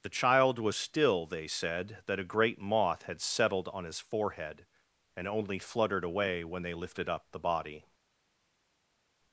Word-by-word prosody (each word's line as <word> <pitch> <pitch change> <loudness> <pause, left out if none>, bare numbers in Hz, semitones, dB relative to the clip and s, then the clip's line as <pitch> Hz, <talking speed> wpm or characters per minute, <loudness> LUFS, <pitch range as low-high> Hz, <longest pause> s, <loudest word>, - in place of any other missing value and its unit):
The - - -7
child 130 0 +6
was 110 -3 0
still, 100 - +2
they 80 0 -7
said, 90 +6 -3
that 95 - -1
a - - -4
great 110 +6 +2
moth 105 +2 +1
had - - -9
settled 95 -2 +2
on 95 -3 -8
his 80 - -6
forehead 105 -3 -5 0.5
and 90 - -7
only 100 -1 -2
fluttered 100 -1 0
away 90 -1 0
when 90 +2 -7
they 85 0 -5
lifted 85 +2 -7
up - - -4
the - - -10
body. 80 -3 -3
95 Hz, 160 wpm, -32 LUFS, 85-110 Hz, 0.5 s, child